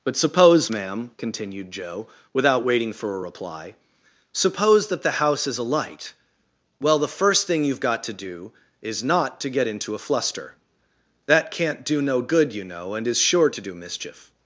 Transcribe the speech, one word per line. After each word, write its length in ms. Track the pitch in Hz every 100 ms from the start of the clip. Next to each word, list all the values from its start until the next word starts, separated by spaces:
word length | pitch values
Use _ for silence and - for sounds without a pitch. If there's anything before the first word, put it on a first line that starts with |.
"But 140 | - 127
suppose, 540 | 156 180 180 170 -
ma'am," 420 | 110 95 101 120 -
continued 540 | 117 - 101 98 92
Joe, 360 | 95 87 90 113 - _
without 320 | 131 135 127
waiting 280 | 123 123 113
for 240 | 104 107 98
a 40 |
reply; 540 | 90 - 90 80 85 - _ _ _ _ _
"suppose 560 | - 190 185 214 214 -
that 120 | 185
the 160 | 156 131
house 300 | 151 143 143
is 100 | 120
alight. 560 | 117 151 110 78 - _ _ _ _ _ _ _
Well, 200 | 147 151
the 80 | 143
first 400 | - 196 190 -
thing 180 | 165
you've 140 | 147 131
got 240 | 127 113
to 100 | -
do, 380 | 98 98 87 101 _ _ _
is 240 | 110 104
not 380 | 123 175 135 -
to 80 | 139
get 180 | 131 117
into 280 | 104 -
a 40 | 107
fluster. 540 | - 135 - - 67 _ _ _ _ _ _ _
That 240 | - 156 -
can't 340 | - 165 -
do 160 | - 151
no 220 | 139 127
good, 320 | 117 160 147
you 100 | 104
know, 300 | 92 87 90
and 140 | 107 113
is 100 | 113
sure 320 | - 175 151
to 120 | -
do 120 | 95
mischief. 580 | 87 87 - - - - _